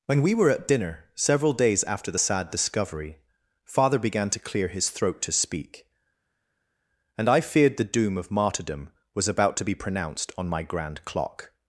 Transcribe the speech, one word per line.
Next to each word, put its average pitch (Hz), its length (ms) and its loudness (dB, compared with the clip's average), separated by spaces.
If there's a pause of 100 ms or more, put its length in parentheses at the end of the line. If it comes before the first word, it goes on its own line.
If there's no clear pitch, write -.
When 139 140 4
we 175 120 2
were 214 160 4
at - 180 0
dinner 98 380 -2 (100)
several 147 380 2
days 113 300 2
after - 280 -6
the 90 80 -2
sad 92 340 -2
discovery, 78 680 -4 (460)
father 135 340 2
began 104 320 0
to - 80 -4
clear 92 300 -2
his 90 220 -4
throat 92 320 -2
to - 100 -6
speak, - 540 -6 (1300)
and 113 120 2
I 143 120 6
feared 143 360 4
the 120 80 0
doom 104 320 0
of 90 140 -6
martyrdom 87 580 -2 (260)
was 101 140 0
about 101 280 2
to 98 80 -4
be 98 100 0
pronounced 95 640 -6
on 90 120 -4
my 82 140 -2
grand 78 420 -6
clock. - 480 -6 (160)